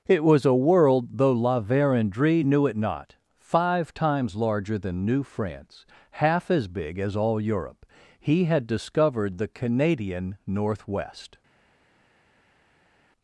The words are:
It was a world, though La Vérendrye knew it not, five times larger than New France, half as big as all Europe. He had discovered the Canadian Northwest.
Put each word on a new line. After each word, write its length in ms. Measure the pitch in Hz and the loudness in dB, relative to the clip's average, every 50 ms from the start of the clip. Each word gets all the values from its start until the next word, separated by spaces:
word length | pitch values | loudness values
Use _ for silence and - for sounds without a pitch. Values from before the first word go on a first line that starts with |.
| _ | _
It 160 | - 190 160 151 | 2 2 4 6
was 220 | 165 156 139 - | 4 4 6 6
a 80 | 143 127 | 4 4
world, 560 | 127 131 160 185 185 156 135 131 131 120 113 110 | 4 4 4 4 6 6 6 4 2 0 -4 -2
though 140 | 110 135 135 | 0 2 2
La 300 | 127 117 117 123 127 123 | 2 2 0 0 0 -2
Vérendrye 800 | 101 98 127 139 143 139 131 120 110 104 95 113 143 156 165 165 143 | -2 0 0 2 2 2 2 2 0 -2 0 0 0 2 2 2 2
knew 220 | 135 143 143 143 | 2 2 2 2
it 100 | 131 107 | 0 0
not, 400 | 107 110 104 85 71 69 _ - _ _ _ _ | -2 -4 -4 -4 -6 -10 _ -20 _ _ _ _
five 560 | _ _ - - 165 175 180 180 180 165 - _ | _ _ 0 0 2 2 2 0 -2 -2 -6 _
times 420 | - 156 156 143 143 127 110 90 | -2 -2 0 0 0 -2 -4 -2
larger 440 | 104 113 113 107 104 98 101 110 101 | -2 -2 -2 -2 -2 -2 -4 -6 -4
than 260 | 90 95 87 90 95 | -4 -4 -4 -2 -2
New 180 | 107 127 139 135 | 0 0 -2 -2
France, 600 | - - - 110 90 73 67 - _ - - _ _ - - _ _ | -6 -6 -6 -6 -6 -8 -12 -16 _ -20 -20 _ _ -20 -20 _ _
half 380 | - - 151 156 165 175 - - | -4 0 0 2 2 0 0 0
as 180 | 185 156 110 | 0 0 0
big 300 | 92 87 95 80 76 87 | -4 -6 -8 -8 -6 -6
as 180 | 95 98 104 95 | -4 -4 -4 -2
all 240 | 104 107 113 113 107 | -2 -2 0 -2 -2
Europe. 460 | 107 110 107 92 76 64 - _ - _ _ - - - _ _ | -2 -2 -2 -4 -6 -8 -14 _ -20 _ _ -20 -20 -20 _ _
He 260 | - 143 147 180 185 | -2 0 0 2 2
had 200 | 156 165 147 120 | 0 0 -2 0
discovered 720 | 110 113 104 - - - 156 156 151 127 113 104 101 92 | -2 -6 -6 -6 -4 0 2 2 2 0 -2 -4 -4 -4
the 100 | 87 107 | -6 -6
Canadian 880 | 101 _ - 135 120 120 127 147 170 170 123 104 95 90 90 92 92 101 - _ | -8 _ -6 -4 -2 0 0 2 0 0 -2 -4 -6 -6 -6 -6 -8 -10 -10 _
Northwest. 880 | - 95 104 104 104 107 - - - 98 92 80 - - - - - - _ _ _ _ _ _ _ _ _ _ _ _ _ _ _ _ _ _ _ _ _ _ _ _ _ _ _ _ _ _ _ _ _ _ _ _ _ | -6 -4 -2 -2 -2 -4 -6 -6 -6 -6 -6 -6 -8 -14 -20 -20 -20 -20 _ _ _ _ _ _ _ _ _ _ _ _ _ _ _ _ _ _ _ _ _ _ _ _ _ _ _ _ _ _ _ _ _ _ _ _ _